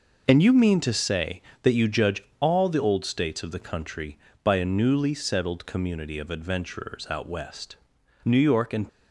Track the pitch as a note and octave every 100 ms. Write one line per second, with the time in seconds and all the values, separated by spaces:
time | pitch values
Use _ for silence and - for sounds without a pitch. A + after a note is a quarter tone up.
0 | _ _ - C3+ G3+ C4 A3+ F#3+ - A2
1 | - F#2+ E2 F2+ - - B2+ A#2 A2+ A2
2 | G#2 G2+ _ _ D3+ F3+ F#3+ D#3 G#2+ G2
3 | - - E2 D#2+ F2 F2 - F2 D#2+ -
4 | D#2 - _ _ G#2+ G2 F2+ F#2+ A#2+ C#3+
5 | C#3+ D3 - G2 F2 F2 - F#2+ F2+ E2
6 | D2+ D2+ D2 D#2+ E2 F#2 F2 - - -
7 | - D#2 D2 E2+ C#2+ - - - _ _
8 | _ _ A#2 B2 D3+ A2+ A#2 A2 G#2 _
9 | _